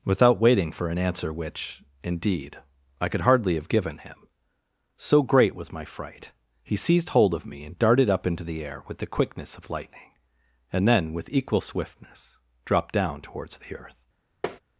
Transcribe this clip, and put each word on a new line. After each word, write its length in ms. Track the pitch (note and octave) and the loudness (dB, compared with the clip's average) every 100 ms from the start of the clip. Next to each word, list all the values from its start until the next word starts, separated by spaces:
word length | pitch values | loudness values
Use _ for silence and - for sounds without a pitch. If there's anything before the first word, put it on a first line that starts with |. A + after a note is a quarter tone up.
Without 380 | - F#2+ B2 G2 | 0 4 4 6
waiting 300 | A#2 A#2 E2 | 4 4 0
for 160 | - E2+ | -4 -4
an 100 | F2 | 0
answer 340 | F#2 F2 D#2+ | 0 -2 -6
which, 520 | D#2 D#2 - - - _ _ | -6 -8 -8 -12 -14 _ _
indeed, 540 | F2+ F2 G#2 F2 C#2 - _ _ _ _ | -6 -2 -2 -2 -6 -16 _ _ _ _
I 80 | F2+ | -2
could 140 | F#2+ | 2
hardly 340 | F#2+ B2+ G2 | 4 4 4
have 140 | E2 D2+ | -2 0
given 300 | A2 F2+ D2+ | 0 0 -10
him, 160 | - - _ _ _ _ _ _ _ _ | -16 -20 _ _ _ _ _ _ _ _
so 240 | - D3+ | 2 4
great 320 | C3 C3+ G#2+ | 6 4 4
was 180 | F2 E2 | 0 -10
my 120 | D#2+ | -10
fright 460 | D2+ - D2+ - - _ _ _ | -12 -12 -14 -14 -20 _ _ _
he 140 | - G#2 | -6 -2
seized 320 | - F3 E3 | 2 2 4
hold 240 | B2+ G2+ | 4 4
of 120 | D#2+ | 2
me, 200 | C#2+ C#2+ | -6 -14
and 120 | D2+ - | -14 0
darted 300 | A2 B2+ A#2 | 2 4 4
up 160 | F#2+ | 2
into 200 | F#2 E2 | 0 -4
the 180 | E2 D#2+ | -6 -6
air 180 | D2 C#2 - | -8 -10 -12
with 120 | - | -10
the 60 | |
quickness 520 | F2 - C3 - D2+ - | -6 -2 -2 -4 -12 -12
of 120 | - | -8
lightning, 440 | D#2 C#2+ - - _ _ _ _ _ _ | -8 -8 -18 -20 _ _ _ _ _ _
and 160 | F#2+ G#2 | 0 2
then, 240 | A2+ D#2+ | 2 0
with 160 | E2 - | -8 -4
equal 300 | C#3 - G2 | -4 0 -2
swiftness, 760 | - F#2 D#2+ _ - - - _ _ _ | -2 -6 -6 _ -20 -20 -20 _ _ _
dropped 300 | - F#2 - | 0 0 2
down 280 | G#2 F2+ C#2+ | -2 -2 -4
towards 380 | - - D2+ - | -12 -12 -10 -12
the 180 | - - | -12 -14
earth. 280 | - - _ _ _ _ - - _ | -14 -20 _ _ _ _ -10 -10 _